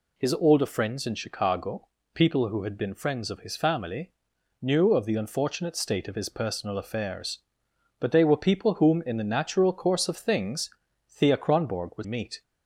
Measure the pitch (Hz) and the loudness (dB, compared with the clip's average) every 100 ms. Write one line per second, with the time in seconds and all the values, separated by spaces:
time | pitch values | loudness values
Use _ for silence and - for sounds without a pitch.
0 | _ _ 127 - 160 151 135 - 110 135 | _ _ -2 2 6 6 4 -2 -4 -4
1 | 123 107 - - 98 90 98 101 _ _ | -6 -6 -8 -2 0 0 -4 -10 _ _
2 | _ - 160 143 113 107 101 101 101 95 | _ 0 2 2 0 -2 -4 -6 -6 -4
3 | 147 131 104 98 - - 156 156 85 104 | -6 -4 -8 -10 -10 -2 -2 -2 -6 -8
4 | 180 _ _ _ _ _ 127 147 196 170 | -10 _ _ _ _ _ 0 4 4 4
5 | 107 110 110 - 147 - 170 - - 98 | 2 -2 -2 -2 -2 -4 -6 -6 -4 -4
6 | 95 104 98 - 110 - 104 98 - 110 | -4 -6 -8 -6 -6 -4 -6 -6 -6 -6
7 | 101 92 - - _ _ _ _ _ _ | -6 -6 -10 -12 _ _ _ _ _ _
8 | 131 165 160 147 185 190 226 180 156 165 | 2 4 6 4 4 2 0 4 4 4
9 | 147 113 104 117 156 - 185 185 180 185 | 0 -2 0 -2 0 2 2 2 0 0
10 | - 170 - 185 95 151 - _ _ _ | -2 -4 -2 -2 -2 -6 -8 _ _ _
11 | _ - 147 131 - 156 147 92 87 - | _ 2 2 4 2 2 2 -4 -6 -8
12 | 101 120 101 - _ _ | -6 -6 -6 -12 _ _